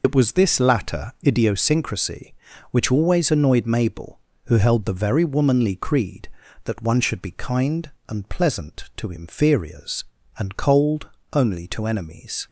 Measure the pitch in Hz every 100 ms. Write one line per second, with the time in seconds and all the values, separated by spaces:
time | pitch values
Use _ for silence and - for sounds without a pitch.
0 | - 135 117 - 190 - 127 120 - 73
1 | 85 _ 151 120 110 98 - 156 151 101
2 | - 82 - - - - - 123 - 131
3 | 165 175 165 151 143 127 113 113 117 -
4 | - - _ _ - 117 117 117 101 92
5 | 101 135 170 139 143 127 110 95 - 143
6 | 92 - - - - - - 107 113 120
7 | - 101 92 - - 127 135 165 165 -
8 | - 107 101 - 175 - 76 - - -
9 | 101 80 85 - 151 131 80 - - -
10 | - _ _ - 95 - - 143 147 151
11 | - _ _ 147 120 87 87 - 107 110
12 | 80 73 - - -